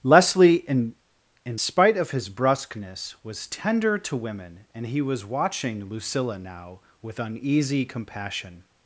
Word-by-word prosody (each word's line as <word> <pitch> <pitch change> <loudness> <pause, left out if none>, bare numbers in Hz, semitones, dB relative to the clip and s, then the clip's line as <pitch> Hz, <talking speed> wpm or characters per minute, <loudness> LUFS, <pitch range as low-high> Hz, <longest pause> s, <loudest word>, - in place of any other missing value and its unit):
Leslie, 175 +4 +8
in 120 -4 -1 0.5
in 120 -3 -7
spite 185 - +5
of 175 -3 -2
his 130 -7 -4
brusqueness, 110 -5 -2
was 110 -1 -9
tender 220 +1 0
to 155 -8 -5
women, 100 -7 -10
and 115 +1 -9
he 140 +6 -2
was 135 -7 -3
watching 130 - -3
Lucilla 110 +2 -4
now 90 0 -15 0.2
with 110 0 -12
uneasy 140 +4 -1
compassion. 100 -7 -9
120 Hz, 135 wpm, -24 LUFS, 105-145 Hz, 0.5 s, Leslie